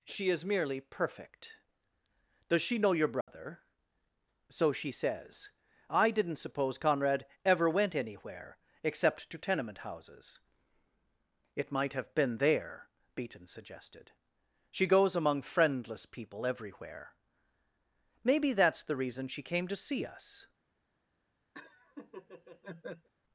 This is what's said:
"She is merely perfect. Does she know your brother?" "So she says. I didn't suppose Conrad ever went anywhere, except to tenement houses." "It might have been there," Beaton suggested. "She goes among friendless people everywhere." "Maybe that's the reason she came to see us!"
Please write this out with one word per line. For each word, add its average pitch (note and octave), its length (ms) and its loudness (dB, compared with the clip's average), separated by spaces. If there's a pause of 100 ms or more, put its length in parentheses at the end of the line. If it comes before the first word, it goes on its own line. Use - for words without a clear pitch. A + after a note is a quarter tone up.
"She - 260 -2
is E3+ 160 0
merely D#3 360 0
perfect. - 760 -6 (920)
Does E3 120 6
she - 160 2
know G#3 140 4
your D#3 160 4
brother?" C3 540 -6 (880)
"So D#3 220 2
she C3+ 200 -4
says. - 600 -2 (380)
I F#3+ 200 4
didn't F3+ 300 0
suppose C3+ 380 0
Conrad C#3 500 2 (180)
ever E3+ 240 6
went F#3 260 2
anywhere, G#2 640 -8 (260)
except - 460 2
to - 80 -8
tenement C3 420 -2
houses." D#2+ 600 -10 (1160)
"It C#3+ 160 -4
might C#3 220 -2
have C3 220 -6
been B2+ 220 2
there," B2+ 520 0 (240)
Beaton G#2 340 -8
suggested. - 680 -12 (580)
"She F#3+ 160 2
goes F#3+ 280 6
among D3 280 2
friendless B2+ 640 2
people A2 400 -10
everywhere." G#2 680 -8 (1080)
"Maybe C#4 300 2
that's F3+ 300 4
the D3+ 120 -2
reason C3 320 -2
she C3+ 140 -8
came F3 260 -2
to G3 80 -4
see G#3 300 -2
us!" - 420 -8 (2750)